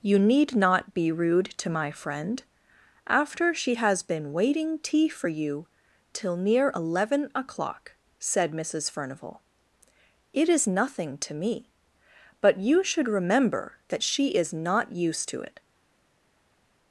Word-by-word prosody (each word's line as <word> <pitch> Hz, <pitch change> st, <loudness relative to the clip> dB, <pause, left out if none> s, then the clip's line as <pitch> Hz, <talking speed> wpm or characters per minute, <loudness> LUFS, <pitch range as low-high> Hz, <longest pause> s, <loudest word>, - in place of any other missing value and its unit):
"You 205 Hz, -1 st, +4 dB
need 250 Hz, +7 st, +5 dB
not 185 Hz, 0 st, +3 dB
be 165 Hz, -3 st, +1 dB
rude 170 Hz, +4 st, +1 dB
to 190 Hz, -, -3 dB
my 155 Hz, -3 st, -2 dB
friend 150 Hz, -, -6 dB, 0.6 s
after 340 Hz, +4 st, +2 dB
she 270 Hz, -7 st, -1 dB
has 205 Hz, -5 st, +2 dB
been 155 Hz, -6 st, -6 dB
waiting 310 Hz, -, 0 dB
tea 310 Hz, +1 st, +2 dB
for -, -, -5 dB
you 155 Hz, -1 st, -5 dB, 0.4 s
till 180 Hz, -4 st, -4 dB
near 230 Hz, +10 st, +3 dB
eleven 205 Hz, -, -1 dB
o'clock," 265 Hz, 0 st, -7 dB, 0.2 s
said 175 Hz, -6 st, 0 dB
Missus 160 Hz, -1 st, -3 dB
Furnival. 135 Hz, -2 st, -10 dB, 0.9 s
"It 300 Hz, +4 st, +2 dB
is 330 Hz, -5 st, +5 dB
nothing 190 Hz, -, -2 dB
to 145 Hz, +1 st, -5 dB
me, 230 Hz, +9 st, -5 dB, 0.7 s
but 200 Hz, -1 st, +5 dB
you 285 Hz, -, +4 dB
should 365 Hz, -, 0 dB
remember 210 Hz, +4 st, +1 dB
that -, -, -3 dB
she 280 Hz, -1 st, +1 dB
is 170 Hz, +1 st, +1 dB
not 170 Hz, +5 st, -1 dB
used 170 Hz, -2 st, -2 dB
to -, -, -7 dB
it." -, -, -15 dB
195 Hz, 140 wpm, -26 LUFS, 165-265 Hz, 0.9 s, need